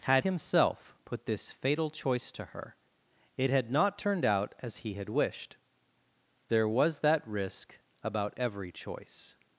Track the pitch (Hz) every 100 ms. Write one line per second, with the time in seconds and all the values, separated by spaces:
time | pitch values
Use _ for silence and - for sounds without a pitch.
0 | - 135 190 185 - 175 104 - - -
1 | - 117 - 104 - - 135 147 156 -
2 | 139 123 - - 92 98 - _ _ _
3 | _ _ _ - 131 131 113 135 196 -
4 | 202 190 127 101 107 - 120 - 110 98
5 | 98 123 120 - - - _ _ _ _
6 | _ _ _ _ _ 113 110 113 160 151
7 | 151 156 110 104 98 - - - _ _
8 | 110 104 104 - 123 101 92 - - -
9 | - - - - _